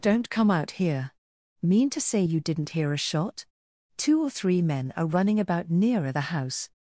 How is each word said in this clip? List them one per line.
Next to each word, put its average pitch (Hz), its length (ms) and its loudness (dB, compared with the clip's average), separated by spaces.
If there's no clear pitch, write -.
"Don't 226 300 2
come 220 180 2
out 165 220 2
here. 139 400 -2
Mean 220 300 4
to 302 100 -6
say 208 220 0
you 165 180 0
didn't 156 300 -2
hear 151 260 -2
a 143 60 -2
shot?" - 480 -4
Two 311 260 2
or 285 60 0
three 180 320 0
men 135 340 -2
are 165 120 -2
running 196 340 2
about 175 300 -2
nearer 180 420 2
the 143 220 -4
house. 131 360 -6